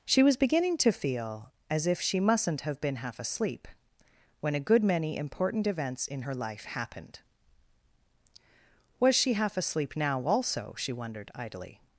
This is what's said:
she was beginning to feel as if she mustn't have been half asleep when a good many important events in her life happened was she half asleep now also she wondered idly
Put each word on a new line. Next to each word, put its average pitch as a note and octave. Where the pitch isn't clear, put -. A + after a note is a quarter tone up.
she -
was C4+
beginning E4
to A#3
feel A2+
as D#3
if F3+
she -
mustn't G3
have D3
been C#3
half B2
asleep -
when D3
a D3
good G#3+
many E3
important F#3
events C3+
in C3+
her C3+
life A2
happened -
was B3+
she B3+
half G#3
asleep D3+
now C#3
also D#3
she -
wondered A2+
idly G2